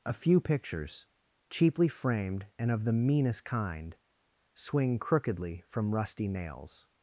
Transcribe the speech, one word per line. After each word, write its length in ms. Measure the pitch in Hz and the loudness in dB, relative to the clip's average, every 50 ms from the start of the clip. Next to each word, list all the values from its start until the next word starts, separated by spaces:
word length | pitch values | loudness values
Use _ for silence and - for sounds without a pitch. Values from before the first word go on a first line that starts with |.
| _ | _
A 100 | - 117 | -6 -6
few 280 | - - 160 180 175 | 0 4 6 6 6
pictures, 680 | - - 156 131 - - - 80 76 73 - - - _ _ _ _ _ _ _ _ _ | 6 2 -2 -2 -2 -6 -6 -6 -6 -8 -10 -14 -16 _ _ _ _ _ _ _ _ _
cheaply 380 | - - 165 165 - - 170 156 | 2 4 4 4 6 4 2 2
framed 580 | - - - 131 117 107 98 92 95 98 101 - _ | 2 -2 -2 0 0 0 0 -2 -4 -6 -8 -10 _
and 140 | - 120 117 | -2 0 0
of 140 | 117 110 107 | 0 0 0
the 80 | 117 | 2
meanest 520 | 113 113 120 135 143 147 135 123 110 - _ | 2 2 4 4 4 4 2 2 0 -2 _
kind, 520 | - 123 117 104 92 82 80 80 82 - _ _ _ _ _ _ _ _ _ _ _ _ | -4 -4 -4 -2 -4 -6 -8 -10 -12 -14 _ _ _ _ _ _ _ _ _ _ _ _
swing 420 | - - - - 143 135 127 123 | -8 -6 -2 0 0 2 2 0
crookedly 680 | 113 - - 160 151 - 120 101 87 90 85 85 87 - | -2 2 2 2 2 2 0 -4 -2 -4 -6 -8 -10 -14
from 260 | _ - 120 107 104 | _ -4 -2 0 0
rusty 360 | 107 110 104 - - - 107 101 | 0 0 -2 -2 -4 -4 -4 -4
nails. 580 | 95 92 87 80 67 64 76 76 - - - _ _ _ | -2 -4 -6 -8 -10 -12 -14 -16 -16 -18 -20 _ _ _